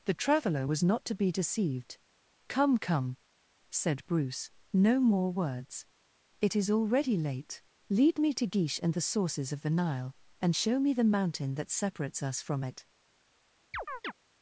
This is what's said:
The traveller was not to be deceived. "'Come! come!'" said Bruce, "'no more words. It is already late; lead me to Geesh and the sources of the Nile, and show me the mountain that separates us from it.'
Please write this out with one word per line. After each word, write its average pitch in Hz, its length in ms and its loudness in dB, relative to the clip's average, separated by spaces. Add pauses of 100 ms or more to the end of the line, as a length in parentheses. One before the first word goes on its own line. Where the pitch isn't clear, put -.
The 196 80 0
traveller 180 540 0
was 151 160 0
not 190 240 2
to 226 80 -4
be 190 160 0
deceived. 165 680 -4 (500)
"'Come! 269 300 4
come!'" 131 400 0 (520)
said - 360 -2
Bruce, 139 440 -2 (220)
"'no 214 280 4
more 196 320 2
words. 139 540 -6 (540)
It 208 160 0
is 202 140 2
already 220 480 2
late; 143 440 -4 (280)
lead 262 280 4
me 302 160 2
to 247 120 0
Geesh 180 360 0
and 170 120 2
the 175 60 0
sources 156 520 -2
of 143 100 -6
the 151 80 -2
Nile, 147 440 0 (260)
and 175 160 2
show 233 240 0
me 277 160 2
the 233 100 2
mountain 180 520 0
that 151 140 -6
separates - 520 -4
us 135 200 -4
from 139 200 -2
it.' 131 240 -10 (1600)